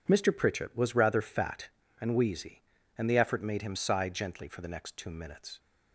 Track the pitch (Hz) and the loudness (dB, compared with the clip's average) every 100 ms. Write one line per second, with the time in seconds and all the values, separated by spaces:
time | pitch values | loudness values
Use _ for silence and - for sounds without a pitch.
0 | - 196 202 - 107 - - 113 120 117 | 4 4 4 4 2 2 -8 -2 2 4
1 | 110 110 - - 87 - - _ _ _ | 4 4 0 -2 -2 -4 -16 _ _ _
2 | 117 120 117 85 82 - _ _ _ - | 0 2 2 0 -10 -18 _ _ _ -6
3 | 113 120 113 120 107 104 110 95 - 98 | 2 4 4 0 -2 -4 -4 -4 -2 0
4 | 95 90 95 - 78 - 85 85 - - | 0 -4 -6 -6 -14 -12 -10 -10 -10 -12
5 | - 82 80 76 - - _ _ _ | -12 -10 -12 -14 -16 -18 _ _ _